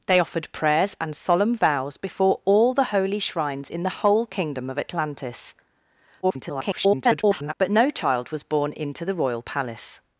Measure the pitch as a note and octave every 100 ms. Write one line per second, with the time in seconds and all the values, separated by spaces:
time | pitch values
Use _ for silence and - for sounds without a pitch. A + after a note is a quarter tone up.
0 | - F#3 E3+ E3+ D#3 - D#3 D3+ G3 -
1 | D#3 D3+ - F3 G#3+ A#3+ E3 C#3+ C#3 -
2 | F#3+ - F#3+ - - G3+ A#3+ C4 B3+ G3+
3 | F#3+ G#3 - E3+ D3 C#3 C#3 E3+ F3+ -
4 | G3+ G#3+ A#3 - D#3 C3 B2+ B2+ - F3
5 | D3+ C#3+ B2+ - - - _ _ _ _
6 | _ _ F3+ C3+ E3+ C#3 F3 - G3+ C3+
7 | A#3+ A3+ G#3 G3 D3 - F#3 G#3+ C4+ -
8 | D3+ B2 B2 D3+ - D3+ D3 - D3 C#3
9 | E3+ F#3 C3+ A#2 - C#3+ B2+ A2+ - -
10 | _